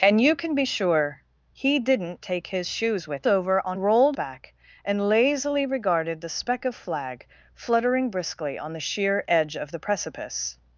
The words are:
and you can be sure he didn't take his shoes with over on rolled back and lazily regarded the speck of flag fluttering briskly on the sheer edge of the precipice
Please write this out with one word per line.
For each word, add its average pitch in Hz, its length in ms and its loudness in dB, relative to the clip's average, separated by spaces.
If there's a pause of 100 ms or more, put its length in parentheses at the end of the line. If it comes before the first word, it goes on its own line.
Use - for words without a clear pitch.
and 208 160 6
you 294 160 6
can 320 200 -4
be 269 100 2
sure 160 560 0 (320)
he 277 260 0
didn't 220 440 0
take 180 240 -4
his 185 200 -4
shoes 220 400 -2
with 143 200 -4
over 190 360 2
on 185 140 -4
rolled 233 400 4
back 143 420 -8 (300)
and 202 240 0
lazily 277 580 2
regarded 175 540 0
the 165 80 -10
speck - 380 -4
of 247 100 -2
flag 135 500 -6 (300)
fluttering 247 560 0
briskly 170 480 -6
on 160 140 -8
the 160 80 -8
sheer 196 480 0
edge 156 260 2
of 151 160 -6
the 165 80 -8
precipice - 800 -6 (180)